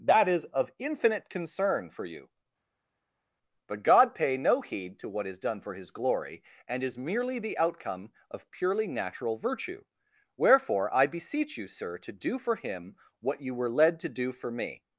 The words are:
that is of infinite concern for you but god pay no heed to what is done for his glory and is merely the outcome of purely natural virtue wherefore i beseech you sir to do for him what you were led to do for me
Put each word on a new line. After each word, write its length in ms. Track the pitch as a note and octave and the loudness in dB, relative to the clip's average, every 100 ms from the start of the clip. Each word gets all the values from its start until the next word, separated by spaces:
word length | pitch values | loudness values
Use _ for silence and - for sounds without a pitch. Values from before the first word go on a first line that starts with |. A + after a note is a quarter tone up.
that 240 | A2+ G#3+ F#3 | 6 6 6
is 180 | F3 | 2
of 260 | - C3+ B2+ _ | 0 -2 -2 _
infinite 500 | C4+ D4+ A#3 G#3+ - | -6 2 2 2 -4
concern 600 | F3+ E3 - G3 C#3 F2 | -6 -6 -2 0 0 -2
for 140 | - | -8
you 240 | F#2 D#2+ C2 _ _ _ _ _ _ _ _ _ _ _ _ _ _ | -8 -8 -14 _ _ _ _ _ _ _ _ _ _ _ _ _ _
but 160 | G#2+ | -2
god 300 | G#2 G3 B3+ | 6 8 8
pay 240 | - D3 C3 | 4 0 2
no 240 | D#3 C4+ | 2 2
heed 380 | - G#2 F#2 F#2+ | 0 -6 -6 -10
to 100 | A#2 | -6
what 180 | G#2 G2 | -4 -4
is 120 | F#2 | -4
done 220 | B2 G#2+ | -4 -4
for 120 | G#2 | -8
his 180 | F#2+ F2+ | -10 -12
glory 520 | - B2+ G2+ C#2+ E2 - - - | -4 0 0 -4 -14 -18 -20 -8
and 140 | B2+ | -4
is 160 | C3 A#2+ | -4 -6
merely 400 | C3+ G#3+ B3+ B3+ | -4 -4 -2 -4
the 180 | G#3+ - | -6 0
outcome 540 | E3 - A2 F#2 G2+ _ _ | -2 -2 -8 -8 -10 _ _
of 200 | G2+ _ | -14 _
purely 360 | - F3+ G#3 G#3+ | -2 0 0 -2
natural 500 | B2 F#2 - A#2+ A2+ | -2 -4 -4 -4 -2
virtue 460 | G#3+ C4 - D2+ _ _ _ _ _ - | -2 -4 -6 -10 _ _ _ _ _ 0
wherefore 560 | E3+ C4 - G2 G2 | 6 6 4 0 2
i 140 | B2+ C#3 | 4 2
beseech 500 | E3+ - D4 D4+ - | 0 -4 -4 -4 -6
you 100 | F#2+ | -10
sir 300 | - F#2 F2 | -8 -8 -6
to 140 | - | -10
do 260 | G2+ D#3+ B3+ | -6 -4 -4
for 180 | - A3+ | -2 -4
him 400 | A#2+ F#2 F2+ - _ _ | -4 -6 -8 -16 _ _
what 200 | A#2 C#3+ | -4 -2
you 140 | C3 | -6
were 160 | B2 B2 | -2 0
led 280 | B2 D#3+ E3 | 4 4 4
to 80 | E3 | -8
do 220 | A#2+ B2+ | -4 -4
for 200 | B2 A#2+ | -4 -6
me 340 | A#2+ F#2+ A#1+ _ | -4 -6 -6 _